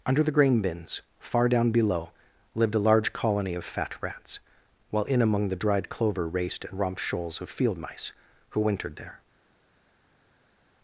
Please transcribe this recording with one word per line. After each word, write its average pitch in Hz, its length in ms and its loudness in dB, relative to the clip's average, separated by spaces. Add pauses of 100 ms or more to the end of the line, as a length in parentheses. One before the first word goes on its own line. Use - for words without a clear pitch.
Under 135 180 2
the 147 80 2
grain 139 300 4
bins, 85 400 -6 (180)
far 120 280 0
down 120 240 2
below, 101 400 0 (440)
lived 110 180 2
a 110 60 2
large 107 340 4
colony 101 400 0
of 87 100 -4
fat - 380 -6
rats, - 380 -8 (500)
while 107 140 0
in 127 180 2
among 107 280 2
the 92 60 -2
dried 101 340 0
clover 92 380 0
raced 90 380 -4
and 95 140 -10
romped 92 220 -2
shoals 85 380 -4
of 90 100 -10
field 113 280 0
mice - 340 -10 (380)
who 110 120 -2
wintered 101 360 -2
there. - 260 -16 (1600)